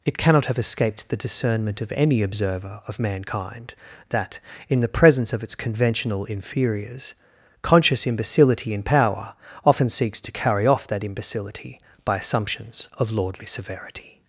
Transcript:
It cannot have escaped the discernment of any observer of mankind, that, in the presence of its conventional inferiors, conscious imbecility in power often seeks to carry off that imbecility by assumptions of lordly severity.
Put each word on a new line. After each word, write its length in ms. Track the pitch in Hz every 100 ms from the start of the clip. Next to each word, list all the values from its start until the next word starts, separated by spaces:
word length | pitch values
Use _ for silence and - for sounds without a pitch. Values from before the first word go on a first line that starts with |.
It 140 | - -
cannot 300 | 165 156 135
have 100 | 127
escaped 520 | - - 113 107 -
the 80 | 113
discernment 640 | 117 - 123 113 107 101
of 120 | 110
any 320 | - 151 123
observer 580 | 98 101 98 92 98 104 -
of 100 | -
mankind, 760 | 110 95 98 104 95 113 117 - - - _
that, 300 | 113 92 - - - -
in 140 | 131
the 60 | 117
presence 440 | - 165 131 113
of 120 | 110
its 120 | 110
conventional 720 | - 120 107 120 113 117 98
inferiors, 880 | 98 101 - 135 123 104 104 131 - - _ _ _ _
conscious 460 | - 170 - 127 127
imbecility 680 | 113 - - 135 117 110
in 80 | 104
power 540 | 104 143 113 98 - - - -
often 260 | 147 139 127
seeks 300 | - 117 104
to 100 | -
carry 340 | - 123 101
off 220 | 113 139 -
that 180 | 104
imbecility 760 | 104 98 - 113 101 - 127 - _ _ -
by 100 | 98
assumptions 720 | - 117 104 - 107 - - -
of 140 | 110
lordly 340 | 110 95 92 101
severity. 680 | - 95 95 - - - _